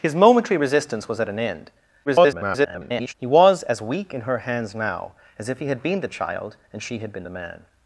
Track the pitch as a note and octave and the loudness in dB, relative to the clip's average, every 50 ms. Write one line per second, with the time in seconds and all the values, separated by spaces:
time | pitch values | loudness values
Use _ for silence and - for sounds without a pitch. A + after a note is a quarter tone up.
0 | - D#3+ C#3+ E3+ G3 A#3 B3 A#3+ - - G3+ D#3+ C#3+ C3 C#3 D3 C#3+ - B2 G#2+ | -2 -2 4 6 8 8 8 6 4 2 0 0 0 2 2 0 0 0 -8 -8
1 | - - A2 A2 A2 G#2+ G2+ G#2+ A#2 A2 F2 D2+ - - _ _ _ _ _ _ | -6 -6 -4 -4 -4 -4 -4 -4 -4 -4 -6 -8 -12 -20 _ _ _ _ _ _
2 | _ C#3+ C3+ D#3+ F3 D3 C3 - G2+ G2 F#2+ C3 C#3+ - - - - - - A2+ | _ 2 6 6 6 6 4 0 -4 -2 0 0 0 -2 -2 -14 -10 -6 -6 -6
3 | A#2+ - - _ C3 B2 C#3 E3 F3+ G3 F#3+ E3+ - - A#2+ - A2 A2 C3+ F#3+ | -6 -8 -8 _ -2 4 6 8 8 8 6 4 -2 -4 -4 -4 -2 -6 -4 -6
4 | G3+ - - B2+ G#2+ B2+ B2+ A2+ - B2+ A#2+ A#2+ A2+ G2+ G2 A2 A2 G#2 F2+ F2 | -6 -8 -10 -8 -4 -4 -4 -4 -4 -4 -4 -4 -4 -6 -6 -4 -4 -4 -4 -6
5 | F2+ F#2 - _ _ _ _ - G#2+ A#2+ C3 - D#3 C#3 C#3 A#2 A2+ E3 G3 G3 | -8 -12 -16 _ _ _ _ -10 -6 -6 -6 -4 -4 -4 -4 -4 -2 -4 -4 -4
6 | D3+ A#2+ - - - E2+ F2 F#2 G2 G#2+ - _ _ _ - A2 - - B2 G#2+ | -4 -8 -6 -6 -6 -6 -4 -6 -8 -10 -14 _ _ _ -14 -14 -10 -8 -8 -8
7 | A2 G#2 G#2 F#2+ F2 F2 F2+ F2+ F2 E2+ E2+ D#2+ - _ _ _ _ | -8 -10 -12 -12 -12 -12 -12 -12 -12 -12 -14 -18 -20 _ _ _ _